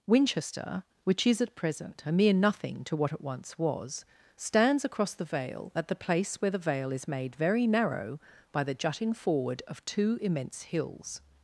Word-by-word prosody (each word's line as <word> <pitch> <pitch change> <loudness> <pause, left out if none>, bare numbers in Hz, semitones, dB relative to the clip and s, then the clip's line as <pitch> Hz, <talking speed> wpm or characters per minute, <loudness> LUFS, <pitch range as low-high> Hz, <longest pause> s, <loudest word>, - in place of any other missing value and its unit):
Winchester, 220 - +3 0.2
which 190 +5 +3
is 240 -1 +5
at 235 -3 -1
present 160 -3 -5
a 150 - -3
mere 200 +4 +7
nothing 200 +2 +2
to 160 - -3
what 150 -2 +1
it 155 - -7
once 135 -3 -8
was, 150 -4 -2 0.3
stands 255 +6 +4
across 210 -9 -1
the 180 - -6
vale 145 -5 -5
at 165 -1 -1
the 190 - -1
place 180 +2 0
where 200 -2 0
the 205 - 0
vale 135 -7 -1
is 135 +4 -5
made 130 -3 -4
very 210 +10 +3
narrow 215 -9 +1 0.3
by 145 -1 +1
the 140 -1 -3
jutting 195 - -1
forward 145 - -1
of - - -12
two 215 +3 +1
immense 165 -11 -2
hills. - - -5
175 Hz, 185 wpm, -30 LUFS, 145-215 Hz, 0.3 s, mere